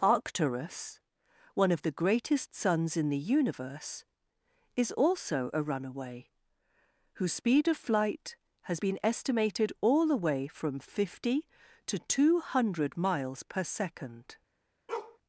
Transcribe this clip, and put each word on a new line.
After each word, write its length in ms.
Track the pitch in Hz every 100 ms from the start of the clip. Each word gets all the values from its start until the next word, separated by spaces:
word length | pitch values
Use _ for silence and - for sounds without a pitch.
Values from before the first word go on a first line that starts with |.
Arcturus, 960 | 196 247 - - 147 123 156 - - - _ _ _ _ -
one 180 | - 190
of 120 | 170
the 80 | 165
greatest 640 | - 170 233 - 285 -
suns 420 | - 196 165 165 170
in 120 | 151
the 80 | 143
universe, 880 | 160 285 247 135 131 143 - - _ _ _ _ _ _ _
is 160 | - 240
also 580 | - 302 370 - 139 127
a 80 | 156
runaway, 680 | 151 135 131 131 127 120 - _ _ _ _ _ _ _ _
whose 200 | - 180
speed 360 | - 233 269 320
of 100 | 320
flight 600 | - 220 214 - - - _ _
has 160 | - 170
been 220 | 196 196
estimated 680 | 214 233 - 233 214 - 220 -
all 260 | 214 294 320
the 100 | 262
way 320 | 170 135 139
from 300 | - 156 135
fifty 680 | - - 202 - 240 269 - _ - _ -
to 100 | 185
two 440 | - - 294 339
hundred 560 | - 262 226 165 147 -
miles 480 | 190 165 131 131
per 180 | - 190
second. 760 | 180 - 190 - 127 117 - - _ _ _ _ - 453 - _